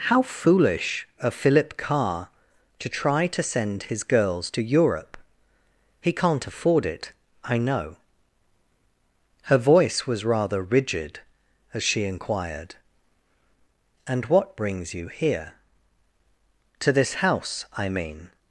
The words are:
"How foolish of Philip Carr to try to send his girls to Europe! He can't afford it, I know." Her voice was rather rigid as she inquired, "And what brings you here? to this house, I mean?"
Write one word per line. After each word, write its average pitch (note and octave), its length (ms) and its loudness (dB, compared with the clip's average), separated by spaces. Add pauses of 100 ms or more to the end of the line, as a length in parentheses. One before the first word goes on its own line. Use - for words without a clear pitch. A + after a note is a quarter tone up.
"How B3+ 180 4
foolish E3 840 2 (120)
of A#2+ 160 -2
Philip C#3+ 420 2
Carr G2 520 -2 (500)
to B2 100 -10
try D3+ 380 0
to F3 160 -4
send G#2 400 -4
his A2 200 -8
girls F#2+ 480 2
to B2 120 -4
Europe! A#2+ 520 0 (840)
He F3 100 0
can't E3 360 0
afford D#3+ 400 0
it, - 260 -10 (300)
I A#2+ 160 -2
know." A#2 380 -4 (1500)
Her C3+ 160 4
voice D3 480 4
was G#2+ 180 -2
rather G#2+ 380 0
rigid F#2 560 0 (520)
as A2+ 120 -6
she - 200 0
inquired, F2+ 720 -6 (1300)
"And B2+ 180 -2
what F3 300 2
brings F#2+ 400 -6
you E2+ 120 -8
here? G2 460 -4 (1300)
to - 120 2
this C3 240 2
house, - 500 -2 (120)
I G2+ 100 -2
mean?" E2+ 440 -6 (200)